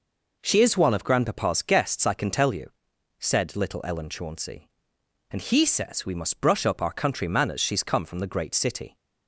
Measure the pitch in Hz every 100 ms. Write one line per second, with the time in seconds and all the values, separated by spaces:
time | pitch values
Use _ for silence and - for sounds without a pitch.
0 | _ _ _ _ - 202 240 - 147 104
1 | - 127 120 - 98 82 - 185 - -
2 | 113 98 104 113 139 92 - _ _ _
3 | _ _ - 110 90 101 95 - - 82
4 | 78 - 82 80 - - _ _ _ _
5 | _ _ _ 98 - 269 311 - - -
6 | 98 87 80 - 139 196 110 90 85 -
7 | 143 - 87 107 127 69 - 101 - 123
8 | 82 87 95 95 80 - 123 - - _
9 | _ _